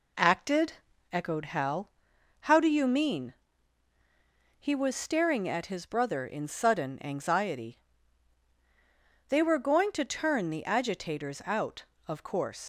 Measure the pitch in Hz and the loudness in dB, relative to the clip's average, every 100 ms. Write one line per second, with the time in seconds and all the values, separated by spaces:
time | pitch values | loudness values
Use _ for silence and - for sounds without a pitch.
0 | _ - 175 190 - 294 320 - _ _ | _ 2 4 4 2 2 2 -4 _ _
1 | _ 175 175 156 151 165 139 160 202 _ | _ -6 -2 -6 -4 -2 0 -2 -6 _
2 | _ _ _ _ - 311 311 302 262 262 | _ _ _ _ 4 6 6 2 2 2
3 | 302 165 123 - _ _ _ _ _ _ | 0 -2 -6 -14 _ _ _ _ _ _
4 | _ _ _ _ _ _ - 277 269 254 | _ _ _ _ _ _ -4 0 0 -2
5 | - 320 339 262 175 165 - 185 - 226 | -2 0 2 0 0 -4 -4 -8 -4 -2
6 | 240 143 127 147 147 - 233 202 135 135 | 0 -2 -4 -8 -8 0 2 2 -2 -6
7 | 147 139 156 175 208 131 113 - _ _ | -8 -6 0 0 0 -6 -10 -16 _ _
8 | _ _ _ _ _ _ _ _ _ _ | _ _ _ _ _ _ _ _ _ _
9 | _ _ _ 285 330 320 185 339 403 349 | _ _ _ 2 4 2 4 2 2 -2
10 | 262 - 311 277 170 156 - 220 254 180 | -6 -2 0 0 0 -4 -2 -2 0 -4
11 | - 151 143 143 - 214 147 - - _ | -6 -6 -6 -10 -6 -4 -4 -8 -20 _
12 | - 156 - 185 120 - | -10 -10 -4 -4 -4 -6